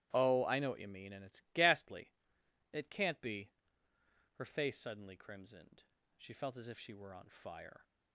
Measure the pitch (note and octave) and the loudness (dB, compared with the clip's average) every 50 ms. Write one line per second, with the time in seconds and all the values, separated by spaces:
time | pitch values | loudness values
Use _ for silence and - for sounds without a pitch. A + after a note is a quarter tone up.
0 | _ _ - B2 C3 C3 B2+ B2+ A#2+ D#2+ B2 C#3 C#3+ C3+ - - F#2+ G2+ G2 F#2+ | _ _ 4 4 6 6 6 6 4 4 2 2 2 0 -2 -4 -8 -10 -10 -10
1 | G2 G2 G2 G2 G2 G2 - - _ _ _ E3 E3+ F3 D#3 - - - G2 F2 | -10 -10 -10 -12 -14 -14 -16 -18 _ _ _ 8 10 10 8 8 2 -8 -10 -10
2 | - _ _ _ _ _ _ _ _ _ _ _ _ _ - D3+ C#3+ _ - - | -10 _ _ _ _ _ _ _ _ _ _ _ _ _ -6 -6 -6 _ 0 2
3 | G3+ F3 D3+ _ - A#2 G#2+ G2+ G2+ - _ _ _ _ _ _ _ _ _ _ | 2 2 2 _ -4 -4 -4 -4 -6 -12 _ _ _ _ _ _ _ _ _ _
4 | _ _ _ _ _ _ _ - C3 - - D#3 D3 C#3 A#2+ - - B2 A2 G#2 | _ _ _ _ _ _ _ -10 -10 -4 -2 0 0 0 0 -2 -6 -6 -6 -8
5 | G2+ F#2+ F#2 F2 - - G#2 G2 F#2+ G2 G#2+ F2 D#2+ - - - - _ _ _ | -10 -14 -14 -14 -14 -12 -12 -12 -12 -14 -16 -16 -18 -20 -20 -20 -20 _ _ _
6 | _ _ _ _ - - A#2 - D3 C3+ B2 B2+ A2+ A#2+ A2+ - - - G#2+ G2+ | _ _ _ _ -16 -14 -8 -4 -4 -4 -4 -6 -8 -8 -10 -10 -10 -12 -12 -12
7 | G2+ G2 F#2+ F2+ F2+ - - - - F#2+ E2 D#2+ E2+ - - - - _ _ _ | -12 -12 -12 -14 -16 -18 -20 -12 -10 -10 -10 -10 -12 -14 -16 -18 -20 _ _ _
8 | _ _ | _ _